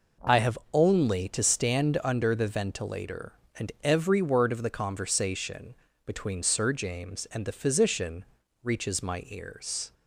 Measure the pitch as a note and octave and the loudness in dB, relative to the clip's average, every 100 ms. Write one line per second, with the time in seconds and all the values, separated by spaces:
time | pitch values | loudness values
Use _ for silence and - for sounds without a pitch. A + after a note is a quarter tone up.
0 | _ _ - B2 A#2+ A#2 _ D3+ F3 F#3+ | _ _ 4 4 4 -2 _ 4 6 6
1 | C3 F#2 F#2 - G#2+ - A#2+ B2+ D3+ D3 | 4 2 0 0 0 2 2 4 2 2
2 | C3 B2 A#2 A2+ G#2+ G#2+ G2 - G#2 G2 | 0 0 2 2 0 -2 -4 -6 -6 -6
3 | G2 - - _ _ - A2 - C#3+ D#3+ | -8 -10 -12 _ _ -10 -10 -4 0 2
4 | E3 G3 E3+ B2+ A#2+ A#2 A2+ - G2+ F#2+ | 4 2 4 4 4 0 -4 -4 -4 -4
5 | F#2+ - G2 F#2 - F#2+ - - _ _ | -2 0 0 -2 -6 -10 -14 -20 _ _
6 | - - G#2+ F#2 - - A2 C#3 F#2+ F2 | -10 -6 -6 -2 0 0 0 -2 -6 -6
7 | F#2 G2+ - B2 G2 - C#3+ D3 A3 - | -10 -10 -8 -6 -6 -2 0 4 2 2
8 | E2+ E2 - _ _ _ A#2+ A#2 - F#2 | -4 -6 -14 _ _ _ -4 -2 -2 -4
9 | F#2 F2+ - F2+ E2+ - - - - _ | -4 -6 -8 -12 -12 -12 -8 -8 -8 _